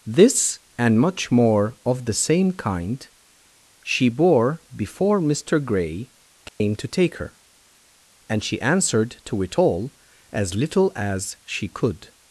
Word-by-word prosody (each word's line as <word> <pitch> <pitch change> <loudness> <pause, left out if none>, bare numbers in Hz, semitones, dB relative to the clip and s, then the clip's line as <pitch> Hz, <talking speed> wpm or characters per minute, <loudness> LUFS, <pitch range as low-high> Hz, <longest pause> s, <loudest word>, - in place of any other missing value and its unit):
This, 185 - +5 0.2
and 115 -2 +4
much 180 +7 0
more 115 -1 +3
of 125 0 -1
the 110 - -2
same 180 - +2
kind, 110 - -6 0.8
she 125 - +2
bore 155 +1 +3
before 190 - 0
Mister 150 +1 0
Grey 95 - -4 0.3
came 105 0 -3
to - - -8
take 180 -3 0
her, - - -11 0.9
and 110 -1 -1
she 110 +2 -4
answered 130 - +1
to 105 -6 -4
it 90 - -6
all - - +2 0.4
as 100 -3 -3
little 175 - +1
as 95 -2 -5
she - - -5
could. - - -5
120 Hz, 135 wpm, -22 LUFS, 105-160 Hz, 0.9 s, This